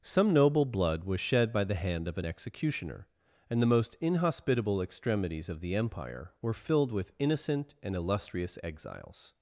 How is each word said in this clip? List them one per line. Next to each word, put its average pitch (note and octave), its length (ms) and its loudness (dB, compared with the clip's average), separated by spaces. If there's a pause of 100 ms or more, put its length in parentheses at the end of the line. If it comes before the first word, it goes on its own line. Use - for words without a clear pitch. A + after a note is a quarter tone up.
Some G3+ 300 4
noble D3 320 6
blood F2 380 0
was F#2 180 -2
shed A#2 320 2
by G#2 120 0
the G2+ 100 -2
hand E2+ 340 -2
of E2 80 -6
an E2+ 100 -4
executioner; E2 840 -6 (420)
and A#2+ 120 2
the A#2+ 40 6
most A#2 340 4
inhospitable C#3+ 800 0
extremities F#2 720 -2
of D#2+ 100 -6
the F2 140 -4
empire D#2 680 -4
were A2+ 140 -2
filled D3 380 0
with G2 260 -2
innocent C#3+ 640 -2
and F#2+ 140 -4
illustrious F2+ 680 -2
exiles. G1+ 800 -12